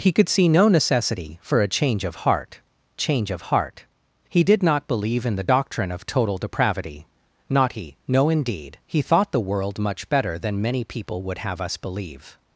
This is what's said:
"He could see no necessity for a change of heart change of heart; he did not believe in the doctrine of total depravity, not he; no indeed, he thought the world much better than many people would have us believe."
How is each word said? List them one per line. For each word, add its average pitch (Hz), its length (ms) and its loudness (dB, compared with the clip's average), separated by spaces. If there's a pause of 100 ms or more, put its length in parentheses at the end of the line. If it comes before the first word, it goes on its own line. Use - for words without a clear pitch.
"He 185 100 4
could 190 180 4
see 180 200 4
no 170 180 6
necessity 113 760 0
for 127 180 2
a 101 60 2
change 120 360 0
of 85 220 -6
heart 85 340 0 (360)
change 117 360 -2
of 90 220 -6
heart; 87 340 -2 (440)
he 170 160 4
did 196 180 4
not 156 260 0
believe 113 360 -2
in 113 120 0
the 95 140 -2
doctrine 127 440 0
of 90 120 -8
total 101 360 -2
depravity, 85 640 -2 (420)
not 135 260 2
he; 80 220 -10 (120)
no 135 200 2
indeed, 110 600 -2
he 151 160 0
thought 185 280 2
the 107 160 0
world 98 300 -2
much 104 320 -4
better 95 300 -2
than 101 200 -4
many 120 240 -2
people 98 380 -8
would 92 160 -4
have 95 240 -6
us 87 160 -6
believe." 90 600 -10 (160)